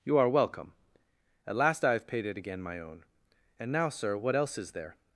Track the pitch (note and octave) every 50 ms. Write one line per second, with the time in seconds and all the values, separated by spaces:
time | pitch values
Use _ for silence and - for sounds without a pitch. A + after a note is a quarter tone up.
0 | _ C3+ D3 C#3+ B2+ B2 C3+ D3 B2 - - F2+ D2+ - - _ _ _ _ _
1 | _ _ _ _ _ _ _ _ _ - G2+ A#2 C#3 D#3 D#3+ - - C3 A#2+ A2
2 | - - B2 A#2 G2+ G#2 G2 G2+ F#2+ G2+ F#2+ F#2 F#2 F2 F2 F2 E2 D#2+ D#2+ E2
3 | - _ _ _ _ _ _ _ _ _ _ _ A2+ A#2+ C#3 D#3+ E3 D3+ - -
4 | - G#2 G2+ G#2 G#2+ B2+ B2+ C#3 D3 C#3 - A2 F#2+ E2 - F2 D#2+ D#2+ - _
5 | _ _ _